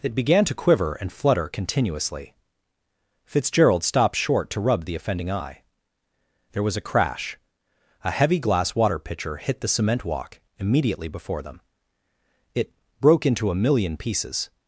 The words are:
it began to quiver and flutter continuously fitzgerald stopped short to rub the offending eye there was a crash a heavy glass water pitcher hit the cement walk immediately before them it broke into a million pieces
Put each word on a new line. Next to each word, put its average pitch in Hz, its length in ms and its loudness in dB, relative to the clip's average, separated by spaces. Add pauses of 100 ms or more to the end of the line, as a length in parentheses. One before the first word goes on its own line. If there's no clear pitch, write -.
it 120 140 -6
began 143 300 4
to - 100 -6
quiver 92 380 2
and 95 180 -8
flutter 101 360 0
continuously 78 840 -4 (880)
fitzgerald 131 600 2
stopped 113 320 0
short 110 340 -2
to - 100 -4
rub 101 260 0
the 87 100 -6
offending 90 340 -6
eye 80 320 -8 (920)
there 104 100 -2
was 104 140 -2
a 104 40 -4
crash - 560 0 (640)
a 90 80 -2
heavy 156 280 2
glass 95 360 0
water 104 220 2
pitcher - 400 -8
hit - 240 -6
the - 60 -4
cement 110 380 0
walk 73 340 -6 (180)
immediately 98 520 0
before 80 340 -8
them 73 180 -14 (960)
it 120 160 -4 (300)
broke 160 240 6
into 113 260 2
a 87 40 0
million 101 420 2
pieces - 520 -6 (180)